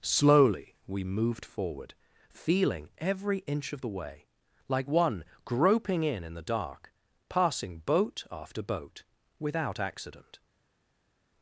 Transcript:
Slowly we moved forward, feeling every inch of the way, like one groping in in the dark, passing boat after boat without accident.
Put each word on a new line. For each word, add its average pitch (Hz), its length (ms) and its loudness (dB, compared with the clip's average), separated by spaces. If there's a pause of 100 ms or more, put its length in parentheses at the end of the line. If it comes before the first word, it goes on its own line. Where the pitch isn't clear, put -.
Slowly 139 680 6 (140)
we 95 160 -2
moved 110 420 -2
forward, 78 480 -6 (380)
feeling 151 680 0
every 196 480 -4
inch 143 260 -4
of 131 100 -8
the 113 120 -4
way, 76 320 -8 (420)
like 131 200 0
one 143 360 2 (220)
groping 180 580 2
in 120 200 -2
in 82 100 -10
the 82 80 -8
dark, 90 500 -4 (380)
passing 131 500 0
boat 175 520 0
after 85 320 -8
boat 85 400 -6 (360)
without 147 400 -4
accident. - 600 -8 (1040)